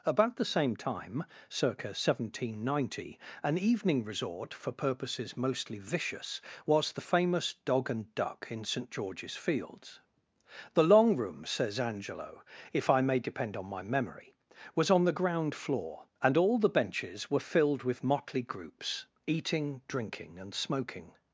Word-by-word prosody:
About 225 +3 +4
the 235 - +1
same 145 - +2
time - - -5 0.2
(circa - - -1
seventeen 110 -1 -1
ninety) 140 0 -2 0.2
an 150 +4 +2
evening 195 - +3
resort 105 -3 -5
for - - -6
purposes 135 -1 -3
mostly 125 -3 -2
vicious 100 - -4 0.2
was 155 0 +4
the - - -9
famous 175 -1 +3
Dog 130 -1 +2
and 110 -3 -5
Duck, - - -3
in 110 -2 -7
Saint 125 +4 -3
George's 95 -2 -6
Fields. - - -4 0.7
"The 165 - +7
long 215 +5 +9
room," - - -5
says 105 - -1
Angelo, 110 -5 -5 0.3
"if - - 0
I 130 - +7
may 130 -1 +3
depend 115 -3 -4
on 95 - -7
my 95 -1 -7
memory, 125 +4 -3 0.4
was 160 +2 +3
on 180 -2 +7
the 175 - +2
ground 165 -5 +1
floor, - - -4 0.2
and 135 +4 +6
all 200 +8 +6
the 210 -2 +3
benches - - 0
were - - +1
filled 145 -6 +3
with 125 0 -1
motley 130 -1 0
groups, 85 -9 -6 0.2
eating, 155 -4 -1
drinking, 105 - -7
and 95 +1 -12
smoking." 135 -5 -3
135 Hz, 150 wpm, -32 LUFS, 115-165 Hz, 0.7 s, long